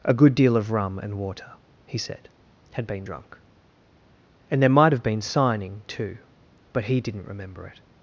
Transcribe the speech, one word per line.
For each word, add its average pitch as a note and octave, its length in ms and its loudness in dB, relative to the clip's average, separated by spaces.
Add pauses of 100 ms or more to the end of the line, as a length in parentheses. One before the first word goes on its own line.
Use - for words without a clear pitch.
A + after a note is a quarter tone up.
A - 100 2
good C3+ 200 8
deal B2 240 4
of G#2+ 140 -2
rum G2 260 -2
and G2+ 200 -8
water, G2 360 -10 (320)
he - 120 -10
said, - 320 -12 (420)
had A#2+ 160 -6
been G2 180 -8
drunk; E2+ 340 -14 (1120)
and C3+ 140 2
there C3 60 6
might D3+ 240 6
have A#2+ 100 -2
been A2 180 -2
signing G#2 680 -2
too, G2+ 320 -10 (520)
but B2 140 -4
he B2+ 160 0
didn't G#2 260 -8
remember F#2 400 -14
it. - 140 -20 (220)